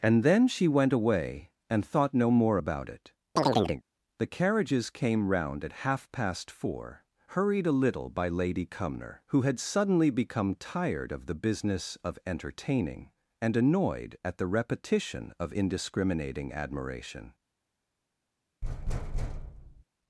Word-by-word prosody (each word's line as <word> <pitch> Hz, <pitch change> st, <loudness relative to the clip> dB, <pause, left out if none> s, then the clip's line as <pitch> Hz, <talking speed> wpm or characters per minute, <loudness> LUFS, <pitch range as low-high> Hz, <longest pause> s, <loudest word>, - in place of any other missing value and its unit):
And 110 Hz, +1 st, +6 dB
then 230 Hz, +8 st, +8 dB
she 195 Hz, -8 st, +2 dB
went 140 Hz, -3 st, +5 dB
away, 90 Hz, -, +1 dB, 0.2 s
and 110 Hz, -3 st, +1 dB
thought 140 Hz, -3 st, +2 dB
no 120 Hz, -2 st, +5 dB
more 115 Hz, -3 st, +6 dB
about 70 Hz, -10 st, -3 dB
it. -, -, -16 dB, 1.1 s
The -, -, 0 dB
carriages 180 Hz, -, +1 dB
came 110 Hz, -5 st, +1 dB
round 75 Hz, -7 st, -1 dB
at -, -, -9 dB
half 135 Hz, 0 st, -1 dB
past -, -, -4 dB
four, -, -, -8 dB, 0.3 s
hurried 195 Hz, 0 st, +1 dB
a 160 Hz, -, +4 dB
little 130 Hz, -6 st, +1 dB
by 90 Hz, -1 st, -2 dB
Lady 90 Hz, +1 st, -1 dB
Cumnor, 65 Hz, -5 st, -8 dB
who 140 Hz, -, +4 dB
had 135 Hz, -2 st, +1 dB
suddenly 185 Hz, -, +3 dB
become 110 Hz, -6 st, -1 dB
tired 175 Hz, -, -4 dB
of 65 Hz, -3 st, -8 dB
the 80 Hz, -2 st, -7 dB
business 105 Hz, -4 st, -2 dB
of -, -, -6 dB
entertaining, -, -, -4 dB, 0.3 s
and 115 Hz, +1 st, +1 dB
annoyed 155 Hz, +10 st, +2 dB
at 90 Hz, 0 st, -5 dB
the 95 Hz, -, -1 dB
repetition 115 Hz, -, -2 dB
of -, -, -5 dB
indiscriminating 90 Hz, -7 st, -2 dB
admiration. 65 Hz, -2 st, -8 dB
110 Hz, 130 wpm, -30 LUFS, 90-140 Hz, 1.1 s, then